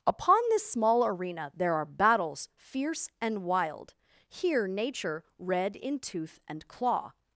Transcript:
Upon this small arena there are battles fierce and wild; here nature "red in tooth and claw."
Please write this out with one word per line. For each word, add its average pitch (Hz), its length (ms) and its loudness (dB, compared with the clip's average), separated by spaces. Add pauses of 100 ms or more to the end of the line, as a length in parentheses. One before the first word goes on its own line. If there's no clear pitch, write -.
Upon - 320 6 (100)
this 440 200 2
small 233 360 4
arena 180 500 -4
there 170 200 2
are 151 100 0
battles 165 680 2
fierce 294 520 -6 (140)
and 220 220 -4
wild; 175 500 -2 (340)
here 277 400 0
nature 196 560 -4 (140)
"red 185 380 -2
in 277 240 -6
tooth 160 480 -8
and 156 200 -12
claw." 185 460 -4 (220)